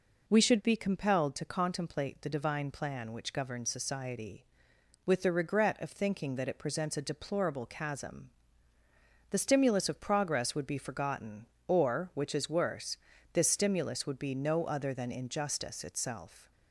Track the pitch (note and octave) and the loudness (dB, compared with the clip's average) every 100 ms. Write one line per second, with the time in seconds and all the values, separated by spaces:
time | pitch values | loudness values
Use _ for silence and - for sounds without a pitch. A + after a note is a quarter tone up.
0 | _ _ _ A3 - A#3 - A3 G3 F#3 | _ _ _ 6 8 4 4 0 0 0
1 | G#3 F#3+ C#3+ - D#3+ - F3+ F3+ E3+ - | 4 4 4 -2 -8 -2 -2 -2 -4 -4
2 | C#3 - C#3+ D3 D3+ D3 C#3+ - D3 C3 | -4 -6 -4 -2 -2 -2 -4 -4 -6 -4
3 | A2 A2+ - D3 B2+ B2 A#2 B2+ - C3+ | -8 -8 -6 -6 -4 -4 -4 -4 -6 -4
4 | B2+ A#2+ G#2+ - _ _ _ _ _ _ | -6 -6 -10 -12 _ _ _ _ _ _
5 | - F#3 F#3+ F3 E3 G#3 G#3 - E3 - | 2 4 4 2 2 2 2 0 -8 -2
6 | G3+ G3 C#3+ B2+ C3 - D3+ D#3+ D3+ D3+ | -2 0 -4 -2 -4 -4 -4 -2 -2 -4
7 | C#3+ C#3+ - G3+ F3+ C#3 A#2 - D3+ C#3+ | -4 -8 -4 0 0 -2 -8 -6 -6 -6
8 | - C3+ C3 _ _ _ _ _ _ _ | -10 -12 -18 _ _ _ _ _ _ _
9 | _ _ _ G3 - C4+ C4 G3+ - D3 | _ _ _ -2 4 6 6 4 0 -4
10 | - G3+ B2+ C#3 B2 D3+ C3+ C#3 - C3 | 0 2 2 0 0 -2 -4 -6 -6 -4
11 | C#3+ C3+ A2 G#2 A2+ _ - F3+ C3+ B2+ | -4 -4 -8 -12 -16 _ 2 4 4 2
12 | F3+ - C#3+ D3+ C3+ D#3+ C3 - - - | -4 -4 -2 -2 0 0 0 -2 -8 -10
13 | _ - _ - D#3 - G3+ F#3 C3 B2 | _ -20 _ 2 4 4 2 2 0 -4
14 | - C3+ C#3+ C3 C#3+ E3 - D3 C3+ B2+ | -4 -4 -4 -2 0 0 0 -2 -2 -2
15 | B2 A#2 B2+ D#3 D3 - - - E2+ - | -4 -4 -4 -4 -4 -4 -6 -8 -8 -6
16 | C3+ A2 D#2+ - - _ _ | -6 -6 -12 -20 -20 _ _